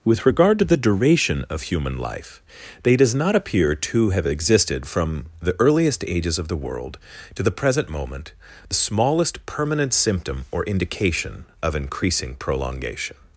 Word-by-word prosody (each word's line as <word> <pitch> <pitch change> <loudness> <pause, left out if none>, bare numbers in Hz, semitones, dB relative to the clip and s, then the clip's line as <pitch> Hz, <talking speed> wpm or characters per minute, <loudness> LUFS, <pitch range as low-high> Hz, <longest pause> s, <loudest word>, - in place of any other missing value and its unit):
With 115 0 +2
regard 170 +11 +6
to 200 - +3
the 170 -2 +4
duration 110 - +3
of - - -7
human 70 -7 -4
life, 60 - -9 0.4
they 125 0 +5
does 130 -3 +5
not 160 +10 +1
appear 95 - +2
to 110 +8 +1
have 95 -2 -1
existed 75 +3 +2
from 80 -4 -3
the 90 +2 -2
earliest 150 -2 +3
ages 85 -1 -1
of 85 - -6
the 85 - -4
world 65 -5 -8 0.4
to - - -4
the - - +2
present - - 0
moment 75 -5 -10 0.4
the - - 0
smallest 140 +11 +1
permanent 150 -3 -2
symptom 85 - +1
or - - -3
indication 95 -2 -2 0.2
of 80 -2 -1
increasing 65 -2 -2
prolongation. 65 -1 -5
90 Hz, 155 wpm, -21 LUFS, -, 0.4 s, regard